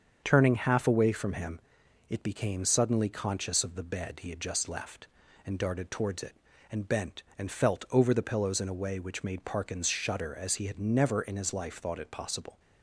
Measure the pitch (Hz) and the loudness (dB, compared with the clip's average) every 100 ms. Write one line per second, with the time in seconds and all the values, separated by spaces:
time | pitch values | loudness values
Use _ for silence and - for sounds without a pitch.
0 | _ _ - 143 131 117 - 123 - 113 | _ _ 6 8 8 6 4 4 4 6
1 | 113 107 104 90 85 80 _ _ _ _ | 4 4 -4 -4 -6 -8 _ _ _ _
2 | _ 113 107 - 107 92 95 - 117 113 | _ -4 -4 -4 -4 0 2 4 4 4
3 | 107 - 104 98 - - 90 90 85 92 | 2 -2 -4 -2 0 0 -2 -6 -6 -6
4 | 85 73 87 82 90 87 - 82 - - | -6 -8 -10 -8 -4 -4 -4 -6 -8 -16
5 | - _ _ - - 98 95 90 90 - | -20 _ _ -14 -8 -2 -2 -2 -6 -2
6 | 107 90 - _ _ - - 110 98 113 | -2 -2 -10 _ _ -20 -8 -6 0 -2
7 | 90 - - - 98 - 123 90 - 127 | -2 -12 -18 -10 -8 0 2 0 2 4
8 | 123 120 - 113 101 95 95 92 98 95 | 6 2 0 0 0 0 -2 -4 -4 -4
9 | 92 - 98 92 - 104 95 90 - - | -6 -6 -6 -6 -4 -4 -4 -4 -2 -2
10 | - 98 80 73 95 - 101 98 104 120 | -2 -2 -4 -6 -4 -2 -4 -2 2 4
11 | 139 104 - 98 95 98 85 - 90 82 | 4 2 0 -4 -4 -4 -6 -6 -6 -6
12 | 78 - - - - - _ _ | -8 -10 -6 -8 -8 -18 _ _